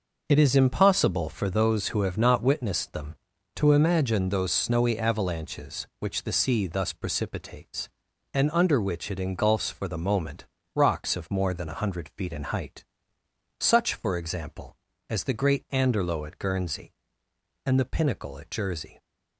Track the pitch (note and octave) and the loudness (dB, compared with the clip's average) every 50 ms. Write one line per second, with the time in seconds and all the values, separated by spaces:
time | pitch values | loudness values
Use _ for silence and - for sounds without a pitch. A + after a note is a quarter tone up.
0 | _ _ _ _ _ _ D3 C#3+ D3+ C3 A#2+ C#3 C3+ B2+ - - F#3+ G3 F#3 - | _ _ _ _ _ _ 6 6 6 6 6 6 6 6 6 6 6 6 6 4
1 | - A2 E2+ F2 E2 D#2 - - G#2 G2 F2+ G#2+ A2 A2+ A2 G#2+ - - - G#2+ | 2 2 2 0 -4 -4 -4 -4 -4 0 2 2 2 2 2 0 -2 -2 0 0
2 | G2 F#2 F2+ G#2+ A2+ B2 B2+ - A#2 B2+ - - B2+ G#2+ F2+ - - - - D#2 | 0 0 0 2 2 2 2 2 2 0 0 0 -2 -2 -2 -4 -6 -6 -8 -8
3 | D#2 D2 D2+ _ _ _ _ _ _ _ _ - D3 D3 D3 D3 D#3 E3 F3 D#3+ | -8 -8 -12 _ _ _ _ _ _ _ _ 2 4 4 6 6 4 4 4 2
4 | C#3+ A2 A2+ G2+ F#2+ F#2 G2 F#2+ F#2 F#2 - - - - A#2+ A#2+ A#2+ A#2+ A2+ G#2+ | 2 2 2 2 2 2 0 0 0 0 0 0 0 2 2 2 2 2 0 0
5 | A2 A2+ A2 G#2+ G2 F#2 E2+ D#2+ D#2+ - - - D2 C#2+ - - - _ _ _ | 0 0 0 0 -2 -2 -2 -4 -6 -8 -10 -12 -12 -10 -10 -12 -12 _ _ _
6 | G#2 G2+ - - - A2+ - - - - B2 A2 G2 F#2 F2 G2 F#2 - - _ | -6 -4 -4 -4 -4 -2 -2 0 0 2 0 0 0 -2 -2 -4 -4 -4 -6 _
7 | - G2 - - A2+ - - F2 - - - D2 - _ - - - - _ _ | -4 -4 -2 -2 -4 -4 -6 -10 -10 -10 -16 -16 -16 _ -12 -12 -12 -12 _ _
8 | _ _ _ _ _ _ - C#3 C#3 D3 D3+ E3+ F3+ F3 D#3 A#2 G2+ G2 F2 E2 | _ _ _ _ _ _ 0 0 0 2 2 2 2 4 2 2 2 0 -4 -4
9 | - - F#2+ F2 F#2+ F#2+ F#2 F2+ G#2+ G#2+ A2 A2 - - - - G2+ F2 E2+ E2 | -6 -6 -4 -4 -2 -4 -2 2 2 2 2 2 0 -6 -6 -6 -6 -6 -4 -4
10 | E2+ G2 G#2 F#2+ D#2+ C#2+ C#2+ - - _ _ _ _ _ _ D3 C#3+ B2 F2+ - | -2 0 0 0 -2 -4 -10 -12 -16 _ _ _ _ _ _ 2 2 2 0 -2
11 | - - - F2 E2+ - G2 G2 F#2+ F#2 F2+ E2+ F2 D#2+ - - A2 G#2 E2+ F2 | -4 -4 -4 -4 -4 -4 -2 0 0 0 0 -2 -6 -8 -4 -4 -4 -2 -2 -4
12 | D#2+ - _ - F#2 E2+ E2 - D2 - - F#2+ - - _ - - _ _ _ | -8 -8 _ -6 -6 -6 -4 -6 -4 -4 -4 -4 -4 -6 _ -20 -20 _ _ _
13 | _ _ _ _ _ _ _ _ _ _ _ _ - - - A#3 A#3 - - - | _ _ _ _ _ _ _ _ _ _ _ _ 0 2 2 2 2 0 -6 -4
14 | - G#2+ F2+ F2 E2 D#2+ - F2 D#2 D#2 _ - - - - _ _ _ _ _ | -2 -2 -2 -2 -4 -4 -6 -6 -6 -8 _ -12 -14 -14 -18 _ _ _ _ _
15 | _ _ A2+ G2+ - - A#2+ - C3+ C#3+ C#3 C3+ _ _ - C3 C3+ C3 A2 G#2+ | _ _ -4 -4 -2 -4 -2 0 2 2 0 0 _ _ -2 0 2 2 2 2
16 | F#2 F2 E2+ D#2 D2+ D2+ - _ - G2 F#2 F#2+ F#2 E2 - - - - _ _ | 0 0 -2 -4 -4 -8 -8 _ -4 -2 0 0 -2 -2 -4 -8 -10 -18 _ _
17 | _ _ _ _ _ _ _ _ _ _ _ _ _ C#3 C3 C3 B2+ - - - | _ _ _ _ _ _ _ _ _ _ _ _ _ 2 2 2 2 0 0 0
18 | D#3+ D3 A2 - - C#2+ C#2 C#2+ E2+ _ - - G2+ F#2+ F2+ D2+ - - - - | 0 0 0 -2 -8 -10 -10 -10 -12 _ -6 -4 -4 -2 -4 -6 -8 -12 -16 -20
19 | _ _ _ _ _ _ _ | _ _ _ _ _ _ _